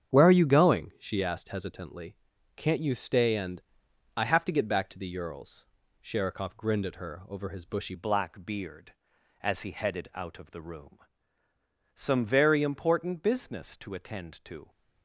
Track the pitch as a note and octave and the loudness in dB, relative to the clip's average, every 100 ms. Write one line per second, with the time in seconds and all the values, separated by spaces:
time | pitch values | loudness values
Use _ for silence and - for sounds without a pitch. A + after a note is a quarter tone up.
0 | _ C3 E3+ F#3 D3+ C#3 F3 G2+ F#2 _ | _ 8 8 8 8 8 8 4 -2 _
1 | - G2+ F#2 E2+ - G2 F#2+ - E2 F2 | -4 -2 -2 -4 -6 -6 -6 -10 -12 -12
2 | E2+ - _ _ _ - D3+ D#3 D#3 B2+ | -12 -16 _ _ _ -4 -2 0 -2 -4
3 | - B2+ A#2 A2 F2+ F2+ _ _ _ _ | 0 2 4 2 -2 -8 _ _ _ _
4 | _ - A2 E3 - D3+ A2 G2+ F#2+ F#2+ | _ -4 2 2 2 0 2 0 0 -8
5 | F#2+ F2+ E2+ C#2 - - _ _ _ _ | -6 -4 -6 -8 -14 -20 _ _ _ _
6 | - A2 F#2+ - F#2+ - A2 G#2+ F#2+ - | -4 -2 -2 -2 -8 -4 0 0 -2 -6
7 | F2 D#2 F#2 F#2+ F#2+ F#2 E2+ G2+ - F2+ | -12 -12 -10 -8 -6 -8 -6 -6 -6 -8
8 | G#2+ G2+ F2+ - F2+ G#2 F2 D2+ - _ | 0 0 0 -8 -8 -6 -6 -12 -20 _
9 | _ _ _ _ G2+ F#2+ G#2 - G#2+ F2 | _ _ _ _ -4 -2 -6 -2 -2 -2
10 | E2+ - F2 - D#2 F2 D#2+ D#2+ D2 - | -10 -10 -12 -12 -16 -14 -12 -12 -14 -20
11 | _ _ _ _ _ _ _ _ _ - | _ _ _ _ _ _ _ _ _ -10
12 | - C3 G#2+ C3+ D3+ D3+ D3 C#3 E3 E3 | 0 0 4 4 4 4 0 -2 0 0
13 | F3 F3 G#3 B3 - F#2 - - - F#2 | -2 -2 -2 -2 -6 -10 -10 -16 -10 -10
14 | - G#2 E2+ - - D#2+ - _ _ _ | -8 -10 -10 -16 -14 -16 -16 _ _ _